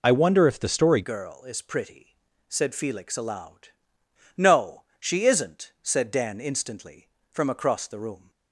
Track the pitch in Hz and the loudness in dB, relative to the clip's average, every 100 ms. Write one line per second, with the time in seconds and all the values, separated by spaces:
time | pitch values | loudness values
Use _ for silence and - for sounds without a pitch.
0 | 123 127 170 190 156 - 110 - 160 135 | 4 4 4 6 4 2 -6 2 4 2
1 | 92 107 90 71 127 117 - 143 101 - | 0 -10 -10 -14 -14 -14 -8 -8 -8 -16
2 | _ _ _ _ _ - 139 - 147 104 | _ _ _ _ _ -4 -4 -2 -8 -8
3 | 90 - 113 101 80 85 _ _ _ _ | -10 -8 -8 -10 -14 _ _ _ _ _
4 | _ _ _ - 190 156 92 - _ _ | _ _ _ 2 6 6 2 -14 _ _
5 | - 180 240 208 98 76 - _ - 143 | -4 2 4 2 -2 -10 -20 _ -4 -2
6 | 117 135 117 101 143 139 - 104 82 - | 0 -2 -4 -6 -6 -6 -8 -12 -18 -20
7 | _ _ _ - 143 123 143 113 - 104 | _ _ _ -4 -4 0 -2 -2 -6 -10
8 | 110 95 92 _ _ | -10 -12 _ _ _